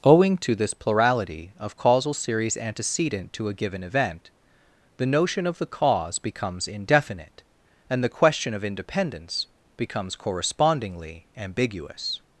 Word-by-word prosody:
Owing 185 +7 +9
to 125 -9 0
this 105 -1 -1
plurality 105 -7 +1
of 105 0 -9
causal 130 +4 +4
series 110 -5 -1
antecedent 110 - -2
to 110 - -5
a 105 - -3
given 100 -2 -5
event, 90 -3 -1 0.7
the 130 - -1
notion 170 +8 +2
of 175 -1 -2
the - - -3
cause - - +1
becomes 90 -1 -5
indefinite, 105 - 0 0.5
and 125 -1 0
the 120 - +2
question 155 -6 +3
of 105 0 -6
independence 100 - -3 0.3
becomes 95 -3 -5
correspondingly 90 - -1
ambiguous. 100 0 -4
110 Hz, 130 wpm, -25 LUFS, 95-140 Hz, 0.7 s, Owing